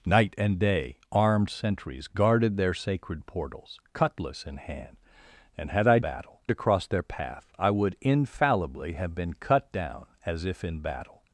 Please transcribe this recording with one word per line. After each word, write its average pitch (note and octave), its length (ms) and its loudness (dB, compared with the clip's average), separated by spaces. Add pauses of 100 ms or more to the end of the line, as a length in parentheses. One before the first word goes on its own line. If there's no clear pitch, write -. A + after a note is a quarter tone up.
Night G#2 320 4
and G2+ 200 2
day F2 400 0 (140)
armed G#2+ 380 4
sentries D#2 580 -6
guarded A2 500 2
their F#2 160 2
sacred F2+ 540 -6
portals, C#2+ 520 -10 (140)
cutlass - 520 -4
in C#2+ 120 -10
hand; C2+ 400 -12 (600)
and D#2+ 140 -8
had G#2 160 4
I A#2 120 8
battle - 500 -8
to A2+ 60 2
cross G2 320 2
their F2+ 160 0
path, - 540 -10
I F#2 120 2
would G2+ 320 2
infallibly B2 920 0
have E2+ 220 -6
been F2 180 -4
cut - 380 0
down, E2 340 -6 (200)
as E2 180 -4
if F#2 200 -6
in E2 180 -6
battle. - 520 -10